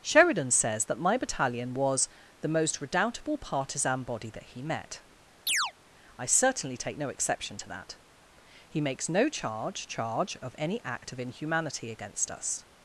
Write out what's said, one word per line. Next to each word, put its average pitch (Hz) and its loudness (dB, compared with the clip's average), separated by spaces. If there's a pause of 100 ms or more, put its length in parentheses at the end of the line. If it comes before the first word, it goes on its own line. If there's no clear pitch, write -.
Sheridan 277 8
says 110 4
that 127 0
my 180 4
battalion 123 -2
was 135 2 (320)
"the 160 -2
most 160 2
redoubtable" 208 0
partisan 135 -2
body 117 -6
that - -16
he - -12
met. 147 -8 (1200)
I 123 -6
certainly 139 2
take 127 -6
no 139 -2
exception - -4
to 92 -14
that. 92 -12 (680)
He 156 -4
makes 135 -2
no 208 4
charge 123 -6
charge 120 -2
of 127 -10
any 170 -4
act - -8
of 127 -8
inhumanity 147 -4
against - -6
us. - -8 (200)